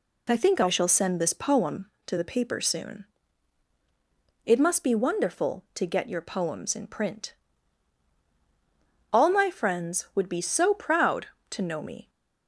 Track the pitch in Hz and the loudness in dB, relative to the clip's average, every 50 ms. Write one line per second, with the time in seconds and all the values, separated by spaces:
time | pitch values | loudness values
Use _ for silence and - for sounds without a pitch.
0 | _ _ _ _ _ - 233 233 - 370 392 - 185 180 180 - 180 180 - - | _ _ _ _ _ -2 0 4 4 4 4 4 2 0 2 0 2 2 2 2
1 | 196 185 180 170 165 170 - _ - - 285 262 180 147 143 143 190 _ _ _ | 2 0 0 0 -2 -2 -2 _ 0 2 2 2 2 0 -4 -8 -10 _ _ _
2 | _ - - 170 170 - - 247 240 240 - - - - - - - - - - | _ -6 -4 -4 -4 -2 -2 -4 -2 -2 -4 -4 -2 -4 -4 -4 -8 -10 -14 -16
3 | 196 _ _ _ _ _ _ _ _ _ _ _ _ _ _ _ _ _ _ _ | -18 _ _ _ _ _ _ _ _ _ _ _ _ _ _ _ _ _ _ _
4 | _ _ _ _ _ _ _ _ _ - 226 247 285 339 349 - - 262 233 214 | _ _ _ _ _ _ _ _ _ 2 4 6 6 2 2 0 0 2 2 2
5 | 233 294 415 427 311 175 - - 165 135 - 185 _ _ _ - 196 170 185 185 | 2 2 2 0 -2 -2 -2 -2 -2 -2 -2 -6 _ _ _ -6 -4 -2 -2 -4
6 | - - 185 170 165 - - 190 180 165 - 92 - - - - - - - - | -2 -2 -8 -8 -8 -6 -4 -2 -2 -2 -4 -6 -6 -6 -6 -6 -8 -12 -6 -4
7 | 214 185 - 214 - - _ _ _ _ _ _ _ _ _ _ _ _ _ _ | -4 -4 -4 -8 -14 -16 _ _ _ _ _ _ _ _ _ _ _ _ _ _
8 | _ _ _ _ _ _ _ _ _ _ _ _ _ _ _ _ _ _ _ _ | _ _ _ _ _ _ _ _ _ _ _ _ _ _ _ _ _ _ _ _
9 | _ _ - 226 294 349 381 403 392 381 - - - 202 180 175 170 170 175 - | _ _ 4 4 6 6 4 4 2 0 -2 -2 -2 -2 0 -2 -4 -4 -6 -6
10 | - - _ 196 185 190 180 170 170 - - - 339 415 415 - - - 320 339 | -8 -2 _ -2 -2 0 -4 -6 -4 -2 0 2 2 2 2 0 0 0 2 4
11 | 285 185 117 87 - - _ _ _ _ - - 190 170 160 156 120 - - - | 4 2 0 -2 -6 -12 _ _ _ _ -6 -6 -4 -4 -4 -8 -8 -10 -12 -14
12 | - _ _ _ _ _ _ _ _ | -16 _ _ _ _ _ _ _ _